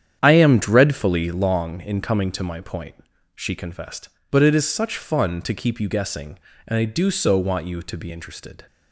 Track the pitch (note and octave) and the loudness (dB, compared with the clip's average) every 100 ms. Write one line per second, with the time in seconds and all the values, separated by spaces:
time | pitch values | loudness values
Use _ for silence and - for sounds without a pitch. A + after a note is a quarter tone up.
0 | _ _ C#3 E3 D#3 A#2 - A#2 D3 C#3 | _ _ 6 8 8 6 6 6 6 4
1 | G2 F2 E2+ F2 F#2+ F2+ E2+ E2 G2+ G2+ | 0 0 -2 0 0 0 -2 -10 -6 -6
2 | - G#2+ F#2 - F2+ E2 - F2 D2 - | -2 -2 -2 -4 -8 -8 -10 -10 -10 -18
3 | _ _ _ - - F2+ F2 E2+ D#2+ - | _ _ _ -10 -8 -6 -8 -10 -14 -14
4 | - _ _ C#3 D3 D3+ C#3+ - A3 - | -18 _ _ 4 4 4 -2 -4 -6 -6
5 | - D3+ F#2+ F2 - G#2 A#2+ A2+ G#2 G#2 | -4 -2 0 -2 -6 -4 -4 -4 -4 -4
6 | F#2+ D#2 D2+ F2 _ _ - A2+ A2+ A2+ | -6 -10 -12 -16 _ _ -4 -2 -2 0
7 | F#3+ - - F#2+ F#2 F#2 F2 F2 - E2+ | -2 0 0 2 0 -4 -4 -8 -8 -10
8 | E2+ E2+ - - - - - _ _ | -10 -12 -14 -16 -18 -20 -20 _ _